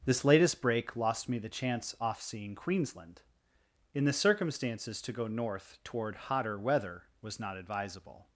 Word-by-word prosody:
This 130 0 +2
latest 155 +4 +8
break 120 -1 +1
lost 115 +1 0
me 125 - 0
the 110 -1 -8
chance 125 -1 -3
off 115 -1 -1
seeing 105 -2 -8
Queensland. 110 - -3 0.7
In 140 0 +1
the 140 - +5
circumstances, 140 - +1
to - - -5
go 115 -1 -4
north 110 -3 -5
toward 110 -4 -5
hotter 120 -3 -2
weather 100 -7 0 0.2
was 110 0 -9
not 100 -4 -6
advisable. 95 -1 -8
115 Hz, 160 wpm, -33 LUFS, 105-135 Hz, 0.7 s, latest